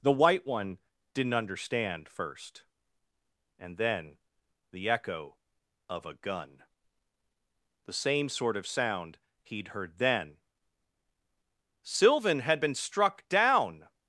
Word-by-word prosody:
The 140 +2 +5
white 165 +6 +5
one 100 -8 -5 0.3
didn't 130 -3 -1
understand 100 -5 -3
first. - - -10 1.0
And 90 -1 -14
then 95 -10 -2 0.5
the 95 +4 -5
echo 115 - -2 0.5
of - - -8
a - - -11
gun 80 -9 -9 1.2
the - - -14
same 140 0 +1
sort 120 -4 -1
of 100 -2 -6
sound 95 -10 -2 0.3
he'd 105 -4 -9
heard 90 -4 -9
then 105 -13 +1 1.5
Sylvan 300 - +5
had 160 +3 +2
been 150 -4 0
struck 200 +6 0
down! 80 -2 +4
110 Hz, 110 wpm, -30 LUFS, 90-135 Hz, 1.5 s, The